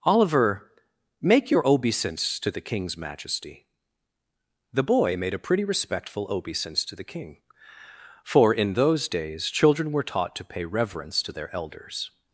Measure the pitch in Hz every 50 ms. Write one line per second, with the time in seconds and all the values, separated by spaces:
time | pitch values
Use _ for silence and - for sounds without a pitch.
0 | - 160 196 233 220 170 151 139 117 104 98 92 - _ _ _ _ _ _ _
1 | _ _ _ _ - - - 277 - - - 175 - 131 143 135 120 117 110 -
2 | - 95 82 - - - - - - 107 - 92 - - 117 101 92 87 82 85
3 | 82 76 73 - - - - - - 78 69 - _ _ _ _ _ _ _ _
4 | _ _ _ _ _ _ _ _ _ _ _ _ _ _ - 135 135 139 240 262
5 | 165 90 92 90 90 92 92 92 - - 180 190 202 196 190 - - _ 98 90
6 | - - - 107 104 - 101 92 - 85 80 - - 82 78 - - - - -
7 | 95 - - - 104 80 - _ _ _ _ _ - - - - - - - -
8 | - - - _ _ - - 147 117 107 113 113 104 101 92 113 135 156 165 147
9 | - - - 85 80 78 78 80 - - - - - 151 147 151 156 156 147 147
10 | 135 - - 98 87 - _ - 90 _ - 98 87 82 95 110 117 104 - 82
11 | 73 80 - - - - - 76 78 - - 92 82 76 - - - - - -
12 | - - _ _ _ _